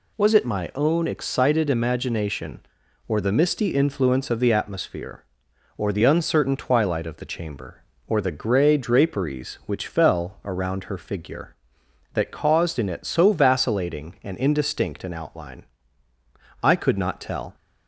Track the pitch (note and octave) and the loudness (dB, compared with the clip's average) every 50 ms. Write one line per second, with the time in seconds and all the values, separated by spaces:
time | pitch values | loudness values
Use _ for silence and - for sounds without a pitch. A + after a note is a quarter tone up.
0 | _ _ _ - G3 G#3+ A3 G#3+ - B2 G#2+ F#2+ F2 - _ C#3 D3 D#3 E3 E3+ | _ _ _ 0 2 4 4 4 4 4 -2 -2 -2 -4 _ 0 0 2 2 0
1 | E3+ C3+ F#2+ - - - - - B2+ C#3+ D3+ D#3+ D#3 D3 C3 A#2 A#2+ A#2+ B2+ B2 | 0 -2 -4 -6 -8 -4 0 2 4 4 4 2 2 0 0 0 2 0 0 -2
2 | B2+ B2+ A#2 A2 G#2 G2+ - - - D#2+ B1 - _ _ _ _ _ _ _ _ | -2 -2 0 0 0 -2 -4 -6 -8 -10 -10 -14 _ _ _ _ _ _ _ _
3 | _ - A2+ G#2+ F2+ G2 G2 B2+ F3 F3 - - G#3 F#3+ - C#3 C#3 C#3+ C#3 - | _ -2 -2 0 2 2 2 2 2 2 0 -2 -2 0 2 0 0 0 0 2
4 | C3+ B2 B2+ C3 C3 - A#2+ A2+ B2 A#2+ A2 G#2+ - - G2+ F#2+ - - - D#2 | 2 2 2 0 0 -2 -2 0 2 2 2 2 0 -2 -8 -10 -10 -10 -10 -10
5 | B1 B1+ G#1 - _ _ _ _ _ _ _ _ _ _ _ - G#2+ G#2 F#2 G#2 | -10 -10 -12 -16 _ _ _ _ _ _ _ _ _ _ _ -4 -2 -2 2 4
6 | G#2+ C3 D#3 E3+ D#3+ - - D#3 C3 C3+ C3+ - - - B2+ A#2 G#2+ F#2+ E2+ E2 | 4 4 4 4 0 2 0 0 2 2 -2 -4 -2 0 0 2 2 0 -2 -4
7 | E2 - D#2 - - - - - E2+ D#2 D2 B1+ B1+ B1+ - - _ _ _ _ | -4 -8 -10 -10 -12 -12 -10 -10 -8 -10 -10 -12 -14 -16 -18 -20 _ _ _ _
8 | _ - A2+ G#2+ F2 F2+ D#2 - - A2 B2 C3+ C#3+ D3+ D3+ D3 A#2+ - A#2+ B2+ | _ -2 -2 0 0 -2 -6 -4 -2 2 2 4 4 4 4 2 2 2 4 4
9 | D#3 E3 - G#2+ F2+ D#2 C2+ B1+ - - - - - - G2+ - - - - E3 | 4 2 0 -4 -4 -4 -4 -8 -10 -12 -16 -14 -6 -6 -6 -6 -6 -4 0 2
10 | E3 D3 G2 F2 F2 F#2 - - - G2+ F#2 F#2 F#2 F#2 F#2+ F#2+ - - G2+ F2+ | 4 4 4 2 -2 -6 -8 -10 -8 -6 -4 -4 -2 -4 -4 -6 -6 -8 -10 -10
11 | - - G2+ F2 E2 - E2 - - - _ _ _ _ _ _ _ _ _ _ | -6 -6 -8 -8 -6 -12 -12 -12 -14 -16 _ _ _ _ _ _ _ _ _ _
12 | _ _ _ A2+ G2+ - - - - D3+ D#3 E3 F3 E3 - - G#2+ F#2+ E2+ - | _ _ _ -2 -2 -2 -4 -2 2 2 4 4 2 0 0 -2 -2 -2 -4 -6
13 | - - - D#3+ F3 G#3 G3+ D3 C#3+ B2+ C3 B2+ - - A2 G2 F2+ E2+ D#2 D2 | -8 -4 2 4 4 4 4 4 4 4 4 2 0 0 0 -2 -2 -4 -4 -8
14 | D2 E2+ - _ - G#2 F#2 F#2 B2 C#3+ D3+ D3 D3 - - - G#2 E2 C#2+ - | -10 -10 -14 _ -8 -8 -4 0 2 2 2 2 0 -2 -2 -2 -2 -2 -2 -8
15 | - F2+ E2+ E2 D#2+ D#2 _ E2 D2+ C2+ B1+ D#2 - _ _ _ _ _ _ _ | -8 -8 -6 -8 -8 -10 _ -14 -14 -12 -14 -16 -18 _ _ _ _ _ _ _
16 | _ _ _ _ _ _ _ _ _ - - _ - C3 F3 F3 - C#3 A2 G2 | _ _ _ _ _ _ _ _ _ -20 -12 _ 2 2 2 4 2 0 0 0
17 | F#2 F#2 - - - - F2+ C#2+ B1 - - _ _ _ _ _ _ | -2 -2 -4 -6 -8 -6 -6 -6 -6 -10 -14 _ _ _ _ _ _